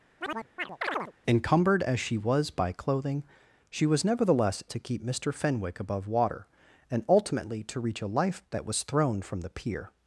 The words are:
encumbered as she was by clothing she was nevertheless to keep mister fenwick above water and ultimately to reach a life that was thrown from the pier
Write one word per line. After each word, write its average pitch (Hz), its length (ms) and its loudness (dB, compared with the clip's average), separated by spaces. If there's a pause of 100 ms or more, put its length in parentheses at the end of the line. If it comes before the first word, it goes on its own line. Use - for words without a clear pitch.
(1300)
encumbered 170 540 4
as 127 180 0
she - 180 -2
was 127 340 0
by 90 200 -2
clothing 139 520 -2 (440)
she - 180 -2
was 151 180 4
nevertheless 180 600 4
to - 140 -8
keep 117 240 -4
mister 127 280 -2
fenwick 117 480 -2
above 98 300 -4
water 113 400 0 (420)
and 117 180 0
ultimately 117 540 2
to - 160 -8
reach 117 240 -2
a 104 60 -4
life 165 420 -2
that - 140 -6
was 107 180 -4
thrown 135 380 0
from 92 200 -6
the 85 100 -8
pier - 400 -6 (160)